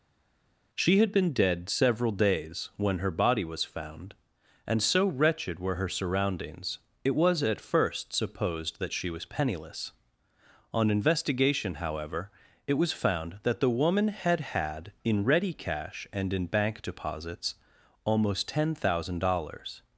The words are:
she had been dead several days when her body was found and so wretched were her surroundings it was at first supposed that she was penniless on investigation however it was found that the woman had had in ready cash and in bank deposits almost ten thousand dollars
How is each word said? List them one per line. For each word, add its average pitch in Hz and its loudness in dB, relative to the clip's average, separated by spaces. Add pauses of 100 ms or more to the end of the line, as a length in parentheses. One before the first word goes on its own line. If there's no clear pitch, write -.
(760)
she 190 4
had 214 4
been 185 4
dead 92 2
several 120 2
days 92 0
when 98 2
her 95 0
body 104 2
was 80 -6
found 78 -8 (520)
and 110 0
so 190 2
wretched 139 0
were 92 -2
her 90 0
surroundings 90 -2 (260)
it 139 2
was 165 2
at 110 0
first - 0
supposed 87 -2
that 90 -4
she - -4
was 82 -6
penniless 90 -4 (840)
on 110 4
investigation 131 2
however 78 -4 (360)
it 143 2
was 160 0
found 87 -2
that 120 0
the 127 4
woman 180 2
had 175 0
had 80 -6 (100)
in 104 2
ready 170 2
cash - -6
and 95 -2
in 92 0
bank 107 0
deposits 82 -6 (500)
almost 107 2
ten 156 0
thousand 87 -2
dollars 90 -2 (160)